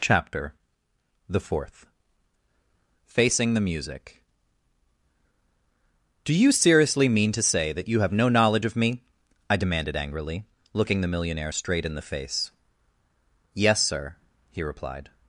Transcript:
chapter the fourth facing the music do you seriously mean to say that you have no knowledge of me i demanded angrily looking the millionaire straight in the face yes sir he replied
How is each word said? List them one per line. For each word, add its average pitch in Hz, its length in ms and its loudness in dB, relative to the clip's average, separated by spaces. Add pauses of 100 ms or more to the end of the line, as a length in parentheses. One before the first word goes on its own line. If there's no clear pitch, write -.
chapter 78 540 -2 (720)
the 90 100 -2
fourth - 460 -8 (1200)
facing 117 480 2
the 110 80 2
music 73 640 -6 (2000)
do 147 80 0
you 240 180 6
seriously 156 600 4
mean 107 220 2
to 113 100 -4
say 78 320 0
that 87 120 -6
you 110 140 0
have 92 120 0
no 117 180 2
knowledge 110 360 4
of 113 120 -4
me 117 260 -2 (480)
i 104 60 4
demanded 82 400 -2
angrily 76 500 -6 (260)
looking 107 300 0
the 87 120 -2
millionaire 82 380 -4
straight 82 360 -4
in 80 100 -6
the - 160 -12
face - 400 -8 (1000)
yes 104 340 0
sir 71 300 -8 (340)
he - 120 -8
replied 69 480 -10 (180)